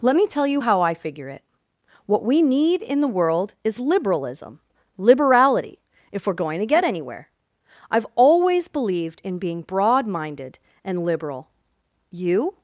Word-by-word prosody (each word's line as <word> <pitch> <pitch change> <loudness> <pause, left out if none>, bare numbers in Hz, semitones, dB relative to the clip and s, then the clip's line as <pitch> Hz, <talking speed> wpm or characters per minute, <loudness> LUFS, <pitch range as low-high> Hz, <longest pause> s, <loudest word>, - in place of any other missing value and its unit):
Let 255 +3 +3
me 385 +5 +5
tell 290 -7 -2
you 280 0 -1
how 210 -8 +2
I 170 -1 +1
figure 155 -4 -11
it: 135 - -14 0.6
What 210 +1 0
we 280 +9 +3
need 310 +5 +2
in 285 +2 -2
the 290 - +1
world 180 -2 -1
is 220 +1 -2
liberalism, 325 +11 -3 0.4
liberality, 255 +5 +4 0.3
if 200 -1 -9
we're 200 - +1
going 170 -1 -5
to 210 - -2
get 325 +8 +3
anywhere. - - -7 0.6
I've 225 0 0
always 345 +7 +4
believed 180 - -4
in 185 -2 -7
being 170 -2 -6
broad 205 +9 +1
minded 155 -8 -8 0.3
and 180 -2 -4
liberal" 155 -6 -5 0.6
"You? 180 - -2
210 Hz, 155 wpm, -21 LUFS, 170-280 Hz, 0.6 s, me